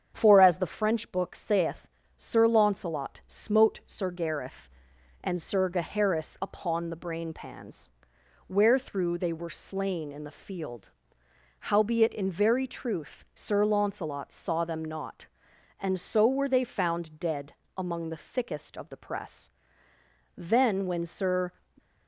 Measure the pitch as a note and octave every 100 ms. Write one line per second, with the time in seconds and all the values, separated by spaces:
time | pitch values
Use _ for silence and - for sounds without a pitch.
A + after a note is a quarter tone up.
0 | _ - A3 G3+ F#3 E3 E3+ - G#3+ A#3
1 | - F#3 F3+ - - G3+ D#3+ - - _
2 | _ _ - A3+ A3+ A3+ G#3 G3 E3+ D#3
3 | C#3 - - - - G#3+ A3 - - -
4 | F#3 F3 D#3+ D3+ C3 - - - - _
5 | _ - F#3+ F3 - G3 F#3 F3 E3 G#3+
6 | G3+ D#3+ - - - - F3 E3 E3+ D#3+
7 | E3+ E3 E3 D#3+ C3+ A#2 G#2+ - - _
8 | _ _ _ _ - F#3+ G#3+ B3+ - G3
9 | F3 E3+ F3 D#3+ E3+ - - F#3+ G3 F3+
10 | D3+ C#3+ D3 - - F#3 C#3+ A#2+ - _
11 | _ _ _ _ _ _ - G#3 G#3 A#3
12 | A3 - F#3+ E3+ G#3 B3+ C4 - B3 F#3
13 | C#3+ - - - - G3+ G#3 G#3 G3+ -
14 | D#3 C#3+ - - - E3 E3 D#3+ D#3+ D#3
15 | B2+ - - _ _ _ _ _ F#3+ F#3
16 | - A3 A3+ C4+ C#4 B3+ B3+ - F3 E3+
17 | E3 D#3 E3+ D3 C#3+ _ _ - F3+ E3+
18 | E3 D#3+ - - A#3+ D3+ - - - C3+
19 | - D3 - - - _ _ _ _ _
20 | _ _ _ - E3+ A#3 B3 F#3+ F#3 F3
21 | E3+ - F#3+ F#3 F3+ _ _ _ _ _